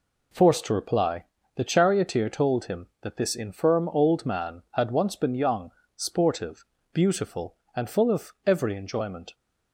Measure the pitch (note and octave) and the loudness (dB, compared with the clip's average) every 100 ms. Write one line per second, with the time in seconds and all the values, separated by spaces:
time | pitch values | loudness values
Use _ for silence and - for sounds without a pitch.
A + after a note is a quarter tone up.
0 | _ _ _ - F3+ D#3 - G#2 - A#2 | _ _ _ 4 4 4 -2 -4 0 0
1 | F2 E2+ _ _ _ - B2+ F3 F3+ G3+ | 0 -4 _ _ _ -8 0 4 4 4
2 | F#3 A#2+ A2 - C#3+ B2 - F2 F2+ _ | 0 -2 -2 0 0 0 -4 -10 -10 _
3 | G#2+ - A#2 - G#2+ - D#3+ E3 E3+ D3 | -12 -6 -6 -4 -10 0 2 2 0 2
4 | D3+ E3 C3 F#2 E2+ F2 _ - A#2 B2+ | 2 2 -2 -4 -6 -10 _ -4 0 0
5 | G3 - C#3 B2+ C#3+ A2 C3 _ _ - | -2 -2 -4 0 0 -2 -6 _ _ -10
6 | - - E3+ - E2 D#2+ _ _ _ D#3+ | -6 2 2 0 -8 -12 _ _ _ 2
7 | F#3+ F#3 G#2+ F2+ E2 _ _ - A#2+ - | 2 2 -6 -8 -10 _ _ -8 -2 0
8 | A#3 F#3 - _ - F#3 A#2 G2 F#2+ A2+ | 2 0 -4 _ 0 2 0 -4 -6 -6
9 | G#2+ F2+ F2+ _ _ _ _ | -4 -8 -14 _ _ _ _